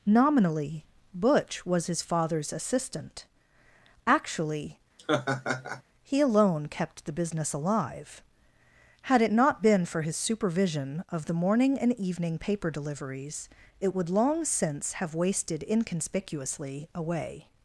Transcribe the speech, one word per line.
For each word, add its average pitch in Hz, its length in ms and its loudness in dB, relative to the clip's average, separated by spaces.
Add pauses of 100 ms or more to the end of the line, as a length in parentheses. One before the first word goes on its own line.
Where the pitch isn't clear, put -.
Nominally, 180 760 4 (300)
Butch 220 500 2
was 175 220 0
his 170 160 -4
father's 160 500 -2
assistant; - 760 -6 (800)
actually, 156 720 0 (1200)
he 277 180 0
alone 208 460 4
kept - 400 -6
the 160 60 -8
business 160 420 -4
alive; 147 680 -4 (800)
had 247 200 4
it 214 100 2
not 247 300 4
been 202 240 6
for 160 160 -4
his 156 120 -4
supervision 165 960 -2
of 160 140 -4
the 175 80 -4
morning 226 460 2
and 240 200 2
evening 175 380 -2
paper 202 320 -2
deliveries, 143 800 -8 (320)
it 185 140 0
would 180 160 -2
long 285 340 2
since - 480 -2
have 160 220 -6
wasted 170 480 -2
inconspicuously 160 1300 -4
away. 151 520 -6 (180)